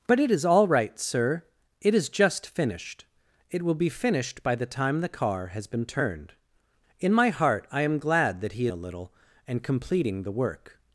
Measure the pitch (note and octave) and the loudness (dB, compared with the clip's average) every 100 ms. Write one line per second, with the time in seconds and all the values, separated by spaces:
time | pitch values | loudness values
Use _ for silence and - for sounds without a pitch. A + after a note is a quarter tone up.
0 | - B3 D4 F3+ F3 F3 G#3 C3+ G#2+ - | 4 4 4 2 6 6 6 4 2 -4
1 | - B2+ A#2+ E3 _ _ _ _ G3+ G#3+ | -4 0 0 0 _ _ _ _ 2 2
2 | C3+ - G3 - - - C3+ E2+ - - | 0 2 2 2 -8 -2 -2 -2 -12 -16
3 | - _ _ _ _ F3 F3 D#3+ E3+ - | -20 _ _ _ _ -4 -2 0 0 0
4 | B3 D#3 B2+ - C3+ A#2+ B2 C3 C3+ D3+ | 0 0 -2 -6 -2 -2 -4 -2 -2 -2
5 | F3 - A2+ F#2+ F#2 G#2 G2+ A#2 A#2 - | -4 -2 -2 -2 -6 -10 -6 -6 -4 -2
6 | C3 D#2 D2 _ _ _ _ _ _ _ | -2 -4 -14 _ _ _ _ _ _ _
7 | F#3 A3 A#3+ D3 D3+ G#2 - C#3 D3+ D3+ | 2 2 2 2 2 2 -2 -2 0 -2
8 | D3 E3 C3+ F2+ G#2 A2+ A#2+ F2 F2 F2 | 0 2 2 -2 -8 -4 -4 -4 -10 -10
9 | F#2 _ _ _ - B2 B2 C3 - F3+ | -12 _ _ _ -8 -6 -2 -4 0 -2
10 | B2+ F#2+ G2 G#2 A#2+ D2+ - _ _ | 0 -4 -6 -4 -4 -4 -18 _ _